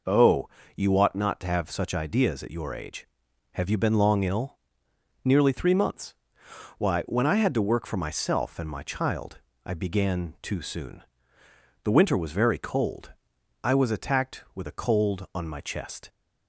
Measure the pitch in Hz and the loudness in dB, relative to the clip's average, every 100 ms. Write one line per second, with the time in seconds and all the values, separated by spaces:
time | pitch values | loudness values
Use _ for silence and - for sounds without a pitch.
0 | - 107 117 78 - - - - 98 95 | 2 6 6 6 -2 -18 -18 -2 2 4
1 | 101 98 104 - 90 87 82 - 92 85 | 4 2 -2 -2 -2 -2 -2 -6 -4 -4
2 | 78 117 120 69 - 82 73 57 50 - | -2 0 0 -2 -8 -8 -8 -8 -12 -16
3 | - _ _ _ _ - 87 104 110 107 | -20 _ _ _ _ -6 -2 2 2 4
4 | 104 104 92 98 135 _ _ _ _ _ | 4 4 2 0 -4 _ _ _ _ _
5 | _ _ 127 139 139 131 175 185 208 - | _ _ 2 4 4 2 2 2 0 -4
6 | - _ _ _ - - - - 104 87 | -16 _ _ _ -20 -20 -20 -2 0 0
7 | - 117 143 208 214 117 101 117 - 98 | 0 0 2 2 2 2 2 0 0 -4
8 | 76 - - 135 58 - 80 76 - - | -4 -4 -2 -2 -2 -6 -8 -8 -10 -4
9 | 160 80 - - _ _ - 85 90 101 | -2 -2 -8 -16 _ _ -10 -6 -2 0
10 | 98 90 85 - - 92 - 85 65 50 | 2 0 -4 -10 -6 -6 -6 -8 -10 -14
11 | - _ _ _ - _ _ _ - 117 | -20 _ _ _ -20 _ _ _ 2 4
12 | 196 117 80 85 117 80 - 135 101 - | 4 2 0 0 0 0 -4 -2 -2 -4
13 | - - _ _ _ _ 117 135 127 107 | -16 -20 _ _ _ _ 0 2 2 0
14 | - 135 131 - - - 80 - - 107 | 0 -2 -2 -10 -14 -10 -10 -6 0 2
15 | 104 95 92 92 82 73 - 80 - - | 2 -2 -6 -6 -6 -8 -8 -10 -10 -14
16 | - _ _ _ | -18 _ _ _